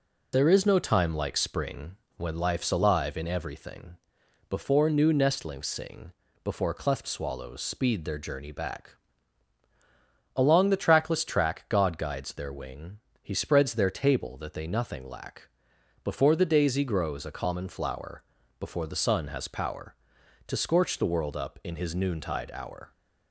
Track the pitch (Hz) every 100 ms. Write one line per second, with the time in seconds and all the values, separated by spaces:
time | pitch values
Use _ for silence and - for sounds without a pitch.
0 | _ _ _ 131 147 196 202 190 - 104
1 | 85 78 73 - - 85 69 64 80 95
2 | _ - 85 80 87 87 - 87 101 87
3 | 71 76 82 90 87 69 - 50 58 87
4 | _ _ _ _ _ 92 - 139 156 147
5 | 156 151 135 - 80 69 - - - 50
6 | 90 _ _ _ - - 87 85 - 135
7 | - - 76 65 62 60 - - 127 104
8 | 78 76 76 67 71 73 76 53 - _
9 | _ _ _ _ _ _ _ _ _ _
10 | _ _ _ - 135 165 196 196 - 160
11 | - 165 - 98 80 - _ 104 95 80
12 | 73 69 71 - 71 69 65 67 85 104
13 | _ _ - 95 - 143 135 110 95 -
14 | 139 135 62 67 76 80 80 104 120 67
15 | 65 58 - - _ _ _ _ _ _
16 | - - 139 160 170 151 143 123 135 98
17 | 80 71 - - 90 87 92 - 73 -
18 | - - _ _ _ _ 82 90 78 76
19 | - 101 73 67 - - 73 50 - _
20 | _ _ _ _ - - - 175 175 -
21 | 95 85 76 71 69 - 87 80 87 90
22 | 95 82 76 65 60 64 60 50 - _
23 | _ _ _